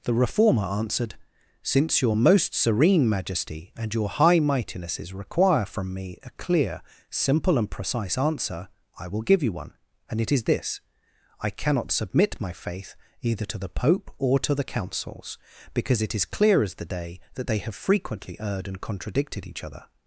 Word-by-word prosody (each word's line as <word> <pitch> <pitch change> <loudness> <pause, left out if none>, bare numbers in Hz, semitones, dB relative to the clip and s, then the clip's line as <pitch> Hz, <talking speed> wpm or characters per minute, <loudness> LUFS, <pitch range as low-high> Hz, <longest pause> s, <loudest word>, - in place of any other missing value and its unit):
The 120 - 0
Reformer 125 - +4
answered: 105 +4 -2 0.5
"Since 145 +4 +3
your 110 -4 +2
most 185 - +5
serene 135 - +5
majesty 90 -4 -3
and 110 -1 -5
your 110 -3 0
high 165 - +5
mightinesses 95 - -2
require 160 - +2
from 95 -2 -6
me 95 -2 -8
a - - -12
clear, - - 0 0.3
simple, 155 +3 +2
and 105 -3 0
precise 100 +3 -2
answer, 130 - -1 0.3
I 90 - -9
will 105 +4 -4
give 190 +5 +4
you 115 - +1
one, 85 - -10 0.4
and 110 +1 -2
it 115 - -2
is 130 -6 +3
this: - - 0 0.6
I 105 - 0
cannot 140 +3 -1
submit 135 - +2
my 95 -5 -5
faith 90 +2 -9 0.2
either 115 -2 -2
to 105 +1 -5
the 95 0 -6
pope 150 - +1
or 135 0 +2
to 145 - +1
the 140 - -1
councils, 115 -6 -6 0.4
because 120 -4 +1
it 110 +1 -2
is 100 - +3
clear 210 - +4
as 95 -5 -3
the - - -8
day 85 0 -7
that 130 -1 -6
they 110 -2 +1
have 110 +1 -6
frequently 190 - -2
erred 100 -3 -4
and 95 -1 -8
contradicted 110 - -4
each - - -9
other. - - -12
110 Hz, 175 wpm, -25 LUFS, 95-140 Hz, 0.6 s, most